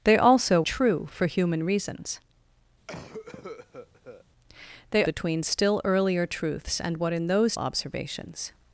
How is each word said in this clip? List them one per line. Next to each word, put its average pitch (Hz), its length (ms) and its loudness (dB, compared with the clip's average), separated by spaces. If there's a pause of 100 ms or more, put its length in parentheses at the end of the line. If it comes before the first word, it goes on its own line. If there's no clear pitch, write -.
They 214 140 6
also 233 480 6
true 226 460 0
for - 160 -2
human 170 360 0
reasons. - 580 -4 (2750)
They 214 120 4
between 160 380 0
still 202 420 2
earlier 190 420 2
truths - 540 -6
and 170 160 -4
what 165 160 -2
in 170 160 -2
those 214 280 2
observations. - 1000 -8 (180)